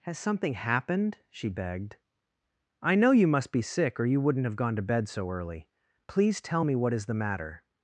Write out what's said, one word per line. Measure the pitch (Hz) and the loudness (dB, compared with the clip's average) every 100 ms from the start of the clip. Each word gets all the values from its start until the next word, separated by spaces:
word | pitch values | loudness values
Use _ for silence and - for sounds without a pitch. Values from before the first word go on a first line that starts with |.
Has | - 165 | -8 -6
something | 208 202 165 | -2 -2 -2
happened?" | 110 110 120 - 185 208 - _ | -4 0 0 0 -2 -2 -4 _
she | - 110 | -8 -6
begged. | 95 90 90 104 - _ _ _ _ _ _ _ _ | -4 -6 -6 -10 -14 _ _ _ _ _ _ _ _
"I | 156 | 0
know | 196 240 | 4 6
you | 262 175 | 8 6
must | 143 - | 4 2
be | 127 | -2
sick, | - - 143 - | -2 0 0 0
or | |
you | 120 139 | 0 2
wouldn't | 139 131 | 2 0
have | 123 | -2
gone | 107 120 | -2 -2
to | 107 | -2
bed | 98 117 107 | 0 0 0
so | - 92 | -4 -4
early. | 92 85 82 - _ _ _ - | -4 -6 -10 -14 _ _ _ -6
Please | 196 208 202 | 0 0 0
tell | - 165 | -4 -2
me | 156 | 0
what | 127 120 | 0 0
is | 117 104 | -2 -4
the | |
matter. | 110 107 95 78 80 _ _ | -4 -2 -4 -8 -12 _ _